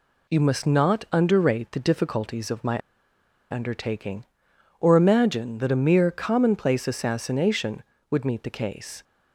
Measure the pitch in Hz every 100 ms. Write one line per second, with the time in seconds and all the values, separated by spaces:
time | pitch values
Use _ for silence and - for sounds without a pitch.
0 | _ _ _ 160 147 135 151 143 151 220
1 | - 170 170 196 165 113 117 139 127 160
2 | 165 - 110 117 110 113 123 117 _ _
3 | _ _ _ _ _ 120 120 113 117 107
4 | 104 98 - _ _ _ _ _ 170 165
5 | 180 226 240 117 120 113 127 131 143 180
6 | 175 - - 233 247 208 139 131 - -
7 | 123 117 - 131 185 214 107 107 - _
8 | _ 147 131 113 - - 107 - - -
9 | _ _ _